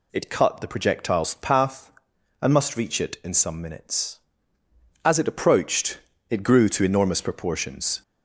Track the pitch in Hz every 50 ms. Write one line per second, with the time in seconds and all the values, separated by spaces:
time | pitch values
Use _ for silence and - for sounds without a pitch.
0 | _ _ - 101 - - - - 131 - - - 110 - - 104 - 104 - -
1 | - - 92 85 80 - - _ - - 139 131 135 135 - - - _ _ _
2 | _ _ _ _ _ _ _ _ - 131 147 147 143 - - 117 117 - - -
3 | 85 71 - _ - 87 90 - - 87 80 82 85 80 80 - _ _ - -
4 | - - - _ _ _ _ _ _ _ _ _ _ _ _ _ _ _ _ _
5 | _ 160 165 156 156 - - - - 180 143 98 82 - - - - - - -
6 | _ _ _ _ _ _ 120 98 98 - 127 127 113 101 - - 98 92 98 101
7 | 98 92 85 - - - - - - 90 80 73 - - 67 71 - - - -
8 | _ _ _ _